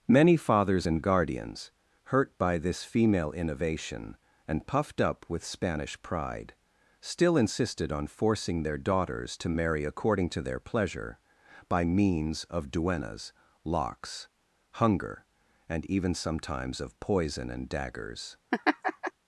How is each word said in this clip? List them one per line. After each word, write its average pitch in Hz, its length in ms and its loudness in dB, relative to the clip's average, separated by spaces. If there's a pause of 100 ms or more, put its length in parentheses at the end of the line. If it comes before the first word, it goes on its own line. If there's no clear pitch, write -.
Many 156 280 8
fathers 98 520 4
and 80 160 2
guardians, 71 680 0 (340)
hurt 131 320 0
by 90 200 0
this 87 260 -2
female 101 480 2
innovation, 76 840 -4 (320)
and 78 180 0
puffed - 360 -2
up 82 280 0
with 85 140 -4
Spanish 78 580 -6
pride, 62 520 -8 (480)
still 170 360 2
insisted 101 540 0
on 73 160 -2
forcing 101 560 -2
their 76 140 -2
daughters 69 600 -2
to - 120 -4
marry 82 340 0
according 95 480 0
to 90 100 -4
their 64 180 -6
pleasure, 65 600 -4 (480)
by 87 160 2
means 85 600 2
of 73 260 -6
duennas, 78 600 -4 (300)
locks, - 640 -4 (420)
hunger, 78 540 0 (420)
and 80 180 -4
even 90 300 0
sometimes 71 680 -6
of 67 180 -10
poison 73 520 -2
and 64 180 -8
daggers. 60 680 -8 (920)